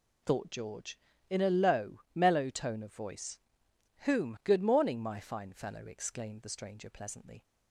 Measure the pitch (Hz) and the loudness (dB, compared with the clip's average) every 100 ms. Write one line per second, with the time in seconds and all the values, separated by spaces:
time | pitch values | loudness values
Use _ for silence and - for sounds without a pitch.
0 | _ _ - 135 - - 110 107 - - | _ _ 0 0 0 -8 -8 -10 -12 -16
1 | _ _ _ 185 190 180 190 131 104 98 | _ _ _ 0 4 6 6 4 0 -12
2 | _ 165 180 160 135 - 131 110 107 - | _ 4 4 6 0 -4 -4 -4 -8 -8
3 | 104 101 - - _ _ _ _ _ _ | -8 -8 -12 -12 _ _ _ _ _ _
4 | - 269 131 110 - 196 208 269 269 117 | 2 2 0 -4 4 4 6 6 4 0
5 | 110 104 - 110 98 90 107 107 110 - | -4 -6 -6 -8 -8 -10 -10 -8 -12 -10
6 | - - 110 107 107 - 104 104 104 - | -10 -8 -10 -10 -10 -10 -10 -12 -16 -12
7 | 104 - - - _ _ _ | -12 -12 -16 -20 _ _ _